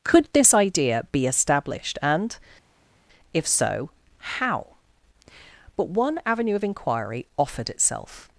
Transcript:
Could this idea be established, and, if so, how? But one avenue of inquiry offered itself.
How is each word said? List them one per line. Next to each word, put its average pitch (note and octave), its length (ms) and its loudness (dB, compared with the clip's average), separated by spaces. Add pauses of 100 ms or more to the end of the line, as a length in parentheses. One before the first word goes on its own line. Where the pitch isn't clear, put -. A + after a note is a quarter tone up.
Could E4 300 6
this C#4+ 200 6
idea E3 580 2
be C3 160 0
established, - 720 -2
and, E3 340 -2 (1000)
if E3 140 -2
so, A2 420 0 (280)
how? - 480 -6 (1120)
But F#3 120 -2
one B3+ 380 -2
avenue A3+ 300 0
of G3+ 80 -2
inquiry A#2 640 -4 (120)
offered C3+ 320 -2
itself. - 560 -6 (140)